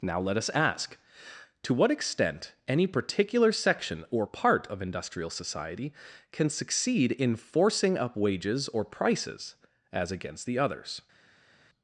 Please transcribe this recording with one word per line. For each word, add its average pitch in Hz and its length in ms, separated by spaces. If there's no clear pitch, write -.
Now 87 180
let 95 180
us - 120
ask 139 480
to - 100
what 175 180
extent - 640
any 160 200
particular 208 640
section 160 580
or 110 160
part 180 460
of 98 120
industrial 87 500
society 87 640
can 156 180
succeed 147 640
in 127 240
forcing 185 640
up 123 200
wages 104 540
or 107 160
prices - 680
as 90 200
against 85 380
the 123 120
others. 113 440